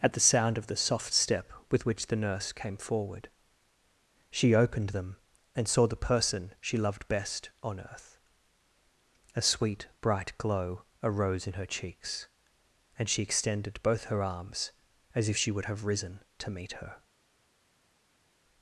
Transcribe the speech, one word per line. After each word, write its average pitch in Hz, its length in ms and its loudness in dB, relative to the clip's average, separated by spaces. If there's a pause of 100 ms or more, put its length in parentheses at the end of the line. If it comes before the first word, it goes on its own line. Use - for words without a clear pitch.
At 131 100 4
the - 60 -2
sound 113 380 6
of 107 80 -4
the 101 100 -4
soft - 380 0
step - 400 2 (160)
with - 160 2
which 113 220 0
the - 80 2
nurse 101 360 -2
came 98 260 -6
forward, 101 520 -4 (1000)
she 120 240 6
opened 110 360 4
them 95 280 -6 (360)
and 117 140 0
saw 120 200 6
the 113 80 -2
person 101 680 0
she - 160 -2
loved 101 320 -2
best - 400 -4 (120)
on 101 200 -6
earth. - 360 -18 (1160)
A 117 60 0
sweet - 460 0 (120)
bright 98 380 0
glow 90 460 -2 (200)
arose 101 420 2
in 92 80 -4
her 92 120 -6
cheeks, - 640 -8 (680)
and 110 120 0
she - 120 0
extended 104 600 -2
both 110 240 2
her 104 180 0
arms 92 480 -6 (420)
as 110 140 2
if 104 100 0
she - 160 0
would 98 140 -2
have 107 200 -6
risen 101 380 -2 (140)
to - 140 -8
meet 92 220 -10
her. - 240 -12 (1600)